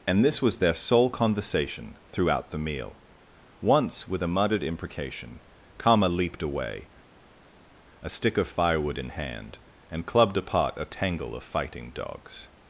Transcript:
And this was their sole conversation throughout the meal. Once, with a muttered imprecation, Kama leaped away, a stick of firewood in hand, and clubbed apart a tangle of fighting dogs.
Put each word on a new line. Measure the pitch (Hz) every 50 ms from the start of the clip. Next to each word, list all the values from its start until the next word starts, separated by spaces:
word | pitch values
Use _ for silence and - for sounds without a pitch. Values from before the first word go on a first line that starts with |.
| _
And | 95 92 98 120
this | 151 147 -
was | 139 113 -
their | - 92 85 82
sole | - - - 123 120 123 127
conversation | 123 - 120 110 107 101 98 - - 82 73 71 - - 57 55 - - - -
throughout | - - 90 82 73 64 - -
the | 80
meal. | 78 78 78 73 67 58 50 - - - - - - - _ - - - - - -
Once, | - 101 135 151 127 90 - - -
with | - 92 87 87
a |
muttered | 85 87 95 104 104 107 101 80
imprecation, | 73 82 80 - 80 - - 71 64 - - - 58 - - - - - - - - -
Kama | - - 117 117 107 98 90
leaped | 87 90 90 82 - -
away, | 87 76 69 69 64 57 50 50 - - - - - - - - - - - - - - - - - - - - - - - -
a | -
stick | 85 - - - 113 -
of | 104 90
firewood | - - - 85 85 82 80 73 73 67 65
in | 64 64
hand, | - - 73 65 58 55 53 55 - - - - - - - -
and | 82 80 82
clubbed | - - 117 117 101 98
apart | 98 87 - - 90 76 62 -
a | - 78
tangle | - - - 98 95 87 76 67 58 55
of | 62 -
fighting | - - 78 73 - - 64 58 60
dogs. | 60 62 50 50 50 50 - - - - - - - - -